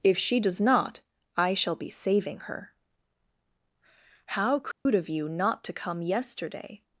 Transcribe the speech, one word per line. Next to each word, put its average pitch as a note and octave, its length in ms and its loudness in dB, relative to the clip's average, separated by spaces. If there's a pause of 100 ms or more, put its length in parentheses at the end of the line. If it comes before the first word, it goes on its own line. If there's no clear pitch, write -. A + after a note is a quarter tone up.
If F#3+ 140 6
she - 220 2
does G3 200 0
not, A3 420 2 (360)
I F3+ 160 2
shall F3 220 0
be - 140 -10
saving F#3+ 520 0
her." - 320 -12 (1500)
"How A#3 340 0
crude - 360 0
of E3+ 140 0
you D#3 200 -2
not F3+ 360 0
to - 80 -8
come E3+ 280 -6
yesterday!" F#3 800 -4 (200)